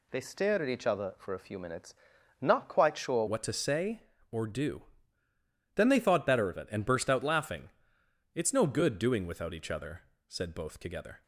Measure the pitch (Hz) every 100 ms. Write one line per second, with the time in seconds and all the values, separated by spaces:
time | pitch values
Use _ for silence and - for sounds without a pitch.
0 | _ 131 - - 196 202 139 123 120 101
1 | 98 - - 92 - 98 87 85 - -
2 | _ _ _ _ 135 226 - - 156 156
3 | - 123 107 107 - - - 147 196 226
4 | _ _ _ 113 110 123 143 - - _
5 | _ _ _ _ _ _ _ - 233 269
6 | - 170 135 127 98 82 73 107 104 127
7 | - 127 139 160 147 78 65 _ _ _
8 | _ _ _ 160 170 269 175 127 165 95
9 | 117 117 87 85 85 82 - 80 76 78
10 | _ _ _ - 87 82 78 - 87 85
11 | - -